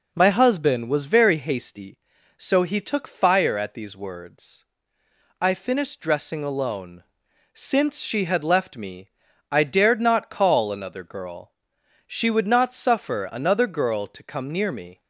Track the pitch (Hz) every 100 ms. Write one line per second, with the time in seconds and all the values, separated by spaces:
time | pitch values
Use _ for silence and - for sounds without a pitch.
0 | _ - 190 196 254 185 147 120 117 143
1 | 143 226 220 160 131 127 - 104 98 -
2 | _ _ _ _ - 185 175 208 202 285
3 | - - 185 190 156 104 104 - 104 98
4 | 98 87 87 101 - - _ _ _ _
5 | _ _ _ _ 185 185 - 262 277 -
6 | 160 147 - 160 143 135 127 101 90 87
7 | _ _ _ _ _ - - 269 294 -
8 | - 220 175 175 151 185 185 120 98 92
9 | 95 _ _ _ _ 147 147 190 208 233
10 | 233 233 - - 196 135 107 101 95 92
11 | 87 101 90 87 - _ _ _ _ _
12 | _ - 226 220 196 240 247 - - 226
13 | - 113 95 123 151 202 240 156 123 107
14 | 104 - - 147 131 170 208 120 87 92